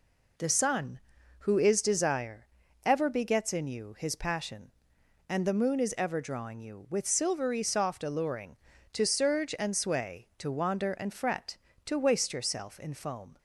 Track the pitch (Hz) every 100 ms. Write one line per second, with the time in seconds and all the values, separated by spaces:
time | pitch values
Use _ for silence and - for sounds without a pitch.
0 | _ _ _ _ 165 - 269 247 127 123
1 | - - - - - 202 190 214 208 190
2 | 165 135 117 110 _ _ _ _ - 269
3 | 302 247 226 220 - 170 147 120 107 107
4 | 160 - 170 165 - 107 - _ _ _
5 | _ _ - 190 185 196 247 269 233 -
6 | 180 160 143 127 113 113 110 104 110 190
7 | - - 330 339 262 233 220 214 185 -
8 | 151 147 160 120 98 - - - - -
9 | 214 - 277 302 302 - 208 196 190 147
10 | 107 87 - _ 147 135 175 196 196 -
11 | 202 - 254 - - - _ _ - 294
12 | 269 226 - 139 - 113 101 - 151 139
13 | 156 120 92 80